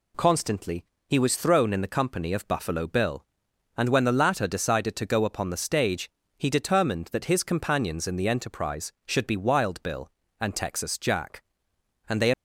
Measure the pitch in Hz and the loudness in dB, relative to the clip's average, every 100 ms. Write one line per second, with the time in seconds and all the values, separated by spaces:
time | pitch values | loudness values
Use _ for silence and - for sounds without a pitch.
0 | _ - 170 165 - 101 - 87 - _ | _ 0 2 2 0 -4 -4 -8 -8 _
1 | _ 143 123 - 156 170 113 98 95 - | _ 2 4 2 4 4 4 0 0 -2
2 | 131 - 82 101 - 82 - 82 82 120 | -2 -2 -2 -4 -2 -4 -2 -4 0 0
3 | 98 69 _ _ _ _ _ - 120 135 | 0 -2 _ _ _ _ _ -2 2 4
4 | 123 127 160 190 98 95 - 113 107 - | 4 4 2 2 -2 -2 2 2 0 -6
5 | 104 113 107 - 95 87 - 156 117 90 | 0 2 2 -2 -4 -4 -2 0 0 -2
6 | - _ _ _ 143 143 - 190 170 85 | -8 _ _ _ 0 0 2 2 2 -2
7 | 82 117 - 180 - 170 - 143 98 80 | -4 -6 0 -2 0 -2 0 0 0 -2
8 | 92 90 101 123 - - 80 76 - _ | -4 -2 0 -2 -4 -6 -6 -4 -10 _
9 | - - 113 104 104 143 107 85 87 67 | -4 -2 0 0 2 2 0 -4 -8 -8
10 | 67 _ _ _ 107 - 95 - - - | -10 _ _ _ -6 -4 -6 -6 -8 -4
11 | - 92 - - _ _ _ _ _ _ | -2 -2 -4 -16 _ _ _ _ _ _
12 | - 110 113 127 | -4 2 2 2